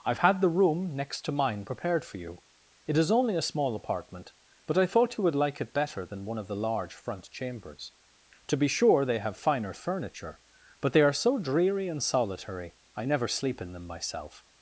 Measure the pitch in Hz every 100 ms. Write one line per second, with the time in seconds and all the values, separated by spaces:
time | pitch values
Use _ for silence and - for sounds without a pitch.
0 | 113 123 180 196 185 165 185 160 185 135
1 | 139 - - 143 135 104 98 123 170 170
2 | - 95 85 90 _ _ _ _ - 151
3 | 160 226 247 180 - 151 139 107 - 92
4 | - 90 - _ _ _ - 160 185 233
5 | 240 - 185 139 147 139 123 143 147 -
6 | 90 98 98 113 98 101 110 110 101 -
7 | - 98 - - 127 123 82 73 - _
8 | _ _ _ _ - 143 139 - 233 156
9 | 131 113 104 95 156 139 101 87 - 190
10 | 107 - 85 - _ _ - _ 139 156
11 | 147 143 233 269 143 143 185 196 185 151
12 | - 131 110 92 - 92 87 _ _ -
13 | 123 147 117 - 135 - 90 90 87 87
14 | - 80 76 - _ _